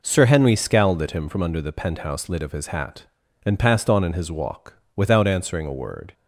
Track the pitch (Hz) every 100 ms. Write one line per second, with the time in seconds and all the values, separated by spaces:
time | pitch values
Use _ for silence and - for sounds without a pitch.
0 | - - 123 143 131 107 - 110 101 87
1 | 76 82 78 98 85 82 76 - 90 80
2 | 76 71 - 87 76 76 - 82 65 -
3 | _ _ _ _ 104 101 123 113 - 104
4 | 87 87 82 80 71 - - _ _ -
5 | 101 110 101 92 - 85 76 67 57 50
6 | 50 _